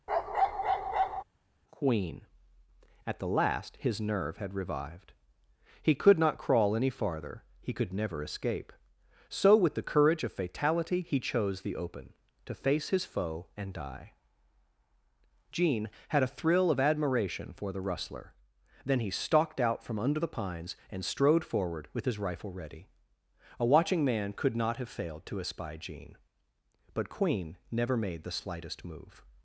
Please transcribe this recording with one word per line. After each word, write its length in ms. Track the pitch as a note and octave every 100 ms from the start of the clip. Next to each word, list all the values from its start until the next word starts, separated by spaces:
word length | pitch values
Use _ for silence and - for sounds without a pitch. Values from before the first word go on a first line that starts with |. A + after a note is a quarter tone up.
| - - - - G5 - G5 F#5+ F#5+ - F#5+ F#5+ - _ _ _ _
Queen! 560 | - C#3 A2+ F2 - - - - - _ - - -
At 140 | - A2
the 100 | F2+
last 480 | G#2 C#3+ C2 - -
his 240 | B2+ G#2+
nerve 380 | G#2+ G#2 D2+ F2
had 160 | G2
revived. 580 | G2 F2+ C#2+ C#2+ E2+ - - _ _ _ _ _ -
He 120 | -
could 240 | C#3+ G3+ F3
not 200 | D#3+ -
crawl 360 | - B2+ G#2
any 160 | A2+ C3
farther, 540 | - G2+ D#2+ D2 A2+ - -
he 120 | -
could 200 | - G2+
never 300 | F#2+ G#2+ D#2
escape, 500 | D2+ - B2 F#2+ - - _ _ _ _ _
so 280 | - G3 G#3+
with 180 | E3+
the 80 | -
courage 420 | - D3+ D3 E3
of 80 | A2+
fatality 680 | - F2+ - D3 E3+ D#3+ F3+
he 200 | F3 C3+
chose 400 | - B2 G2+ G2
the 160 | G2+ -
open, 380 | F2 D#2+ C2+ - _ _
to 100 | -
face 340 | A2 C#3 D3+ -
his 160 | F#3
foe 420 | - - E2+ D#2+ F2 -
and 180 | G2
die. 380 | E2+ C#2 C2 G#2+ _ _ _ _ _ _ _ _ _ _ _ _ _ _
Jean 360 | - F3 A#2 G#2 - -
had 140 | D3
a 100 | B2+
thrill 380 | - D#3+ F3+ F3+
of 100 | C3
admiration 720 | C#3 D3+ D3 B2+ F#2+ - E2+
for 200 | E2 G2+
the 80 | F#2+
rustler. 540 | F#2+ F2 - C2+ - _ _ _ _ -
Then 160 | C3+ C3
he 100 | A2
stalked 500 | - - D#3 C#3 -
out 220 | A#2 A2+
from 160 | - A2
under 220 | A#2+ D3
the 80 | C#3
pines 480 | - G2 E2+ E2+ - -
and 160 | G2
strode 400 | F#2+ - C#3 E3
forward 420 | - A2 F2+ E2 D2
with 120 | A#2+
his 140 | C3 G#2
rifle 320 | G2 F2 G2+
ready. 380 | F2+ D#2+ D#2 G2 _ _ _ _ _ - -
A 60 |
watching 380 | A#2+ D3 F3+ F3+
man 300 | C#3 A2+ G2+
could 220 | G2+ C#3+
not 220 | A#2 A2+ A#2+
have 120 | B2
failed 360 | - F2 D#2+ -
to 120 | G2+
espy 380 | F2 - D#2+ D#2+
Jean. 400 | - D2+ - - _ _ _ _ _ _ _
But 160 | - G2+
Queen 480 | - F#3+ A2 D#2+ - _
never 260 | A#2 A#2+ B2
made 260 | G#2 E2+
the 80 | E2+
slightest 520 | - - E2+ D#2+ -
move. 420 | F2 D#2 - - - -